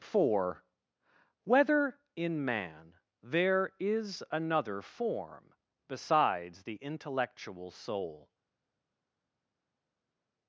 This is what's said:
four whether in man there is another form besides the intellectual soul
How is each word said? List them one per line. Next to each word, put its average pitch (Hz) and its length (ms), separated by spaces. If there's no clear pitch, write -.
four 104 600
whether 285 560
in 165 300
man 95 500
there 185 580
is 208 520
another 156 480
form 92 760
besides 98 760
the 107 140
intellectual 123 1000
soul 87 580